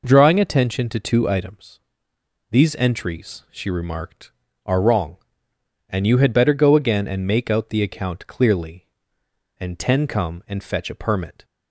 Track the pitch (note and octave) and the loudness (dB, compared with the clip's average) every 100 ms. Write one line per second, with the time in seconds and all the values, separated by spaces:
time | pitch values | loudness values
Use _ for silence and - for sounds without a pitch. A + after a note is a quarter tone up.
0 | A#2+ C#3 D3 F#3 G3 C#3+ B2 - A#2+ A#2 | 6 6 6 4 0 0 0 -2 -4 -6
1 | - A#2 - G2 F#2 G#2 - _ _ _ | 0 0 2 -2 -4 -18 -20 _ _ _
2 | _ _ _ _ _ A2+ D#3 - B2 A#2 | _ _ _ _ _ 2 2 2 -2 -2
3 | F2+ E2 - - _ - G2+ F2 E2+ D#2+ | -6 -10 -14 -20 _ -10 -6 -4 -4 -8
4 | E2 _ - _ _ _ - F#2 G#2+ A2 | -10 _ -20 _ _ _ -2 2 4 2
5 | D#2 - _ _ _ _ _ _ _ F#2+ | -2 -12 _ _ _ _ _ _ _ -2
6 | G2+ B2 C3+ A#2 B2+ C#3+ D3 D3+ B2 G#2 | 2 2 2 2 2 4 4 4 2 -2
7 | G2+ F#2+ F#2 A2 - A2 - G#2+ G2+ - | -2 -4 -2 -2 0 -4 -2 -4 -4 -4
8 | F#2+ E2+ - - B2 F#2 D#2+ F2 _ _ | -8 -8 -14 0 2 2 -4 -14 _ _
9 | _ _ _ _ _ _ F2+ F2 - C3+ | _ _ _ _ _ _ -10 -6 -2 -2
10 | D3+ G#2+ E2+ E2+ - G2+ - F2+ - - | -2 -4 -6 -8 -10 -10 -6 -8 -8 -8
11 | - G2+ E2 _ _ _ _ | -4 -4 -4 _ _ _ _